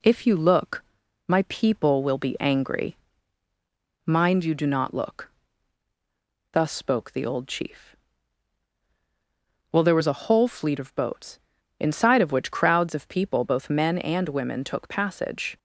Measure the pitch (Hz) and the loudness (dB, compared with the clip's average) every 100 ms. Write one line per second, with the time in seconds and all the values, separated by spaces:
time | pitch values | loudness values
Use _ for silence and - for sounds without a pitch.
0 | 214 240 247 185 160 180 - - _ _ | 2 2 2 2 4 4 2 -14 _ _
1 | _ _ - 185 196 - 220 214 151 135 | _ _ 0 0 0 0 0 2 2 2
2 | 139 139 131 - 143 135 135 - - - | 0 -2 -4 -2 0 0 0 -4 -6 -8
3 | _ _ _ _ _ _ _ _ _ _ | _ _ _ _ _ _ _ _ _ _
4 | - 160 175 185 165 147 147 135 131 131 | 0 2 4 2 0 -2 -2 0 -2 -4
5 | - - - _ _ _ _ _ _ _ | -6 -10 -20 _ _ _ _ _ _ _
6 | _ _ _ _ _ 165 156 - - 123 | _ _ _ _ _ -2 -2 -4 -2 -2
7 | - 131 120 127 131 - - - - _ | -2 -6 -4 -6 -8 -8 -10 -12 -20 _
8 | _ _ _ _ _ _ _ _ _ _ | _ _ _ _ _ _ _ _ _ _
9 | _ _ _ _ _ _ _ 165 165 165 | _ _ _ _ _ _ _ 2 4 4
10 | 156 139 - 220 240 - 156 143 131 - | 2 -4 2 2 2 -2 -4 -4 -6 -4
11 | 123 - - - _ _ _ _ 151 147 | -4 -6 -14 -20 _ _ _ _ -4 2
12 | 226 254 160 135 - - 170 170 175 147 | 4 4 4 0 -2 0 2 2 0 -6
13 | - 180 196 123 120 131 - 147 160 175 | -6 -4 -2 -2 0 -2 0 0 0 -2
14 | - 175 170 139 123 117 139 - - - | -4 -4 -2 -4 -4 -6 -6 -8 -6 -6
15 | 202 - - - - - | -6 -6 -8 -6 -10 -10